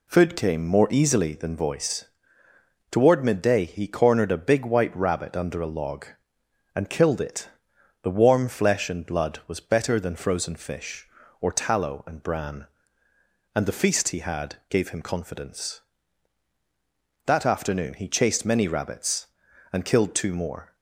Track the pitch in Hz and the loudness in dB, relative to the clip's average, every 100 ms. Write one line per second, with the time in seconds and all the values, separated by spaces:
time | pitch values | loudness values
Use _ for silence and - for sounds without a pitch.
0 | _ 175 170 170 104 80 82 98 107 131 | _ 4 4 2 0 0 2 4 4 4
1 | 151 127 80 78 82 82 78 69 - - | 2 2 0 -4 -6 -4 -4 -4 -8 -8
2 | - _ _ _ _ _ _ _ _ 117 | -12 _ _ _ _ _ _ _ _ 4
3 | 139 170 123 98 113 120 85 - 101 - | 6 6 2 0 2 2 0 -6 -8 4
4 | 120 117 104 87 87 143 123 120 113 87 | 4 4 2 0 2 0 2 0 0 0
5 | 92 80 - 92 87 85 80 78 71 71 | -2 -2 -4 -6 -4 -4 -6 -6 -6 -8
6 | - - _ _ _ _ _ 95 98 - | -14 -20 _ _ _ _ _ -6 -6 2
7 | 160 117 - - - _ _ _ _ _ | 4 4 -4 -8 -14 _ _ _ _ _
8 | 92 95 117 127 123 - 104 98 - 87 | -4 6 6 6 0 0 2 2 -2 -8
9 | 85 85 78 - - 82 _ 113 110 113 | -4 -2 -2 -6 -12 -12 _ 0 2 -2
10 | 92 87 - 90 - 82 - 71 - - | -2 -4 -2 -2 -4 -8 -10 -10 -10 -14
11 | - - - _ 90 - - 110 78 71 | -18 -20 -20 _ -2 -2 0 0 0 -6
12 | - 80 - 80 76 71 - _ _ _ | -12 -8 -4 -4 -6 -10 -16 _ _ _
13 | _ _ _ _ _ 107 98 - 202 - | _ _ _ _ _ -2 -2 0 0 2
14 | - 87 90 78 73 - _ 95 87 87 | -2 -4 -6 -6 -8 -12 _ -2 -2 -8
15 | - 90 85 - 69 - - - _ _ | -6 -8 -8 -12 -12 -10 -12 -12 _ _
16 | _ _ _ _ _ _ _ _ _ _ | _ _ _ _ _ _ _ _ _ _
17 | _ _ - 151 127 101 - 92 76 71 | _ _ 0 2 2 0 0 -2 -4 -8
18 | 92 - 120 - 104 117 95 78 71 - | -6 0 2 2 0 0 0 -2 -6 -8
19 | - - - _ _ - _ 92 - 120 | -6 -6 -8 _ _ -20 _ -6 2 2
20 | 101 - 101 87 82 - - _ | 2 -2 -4 -4 -6 -8 -16 _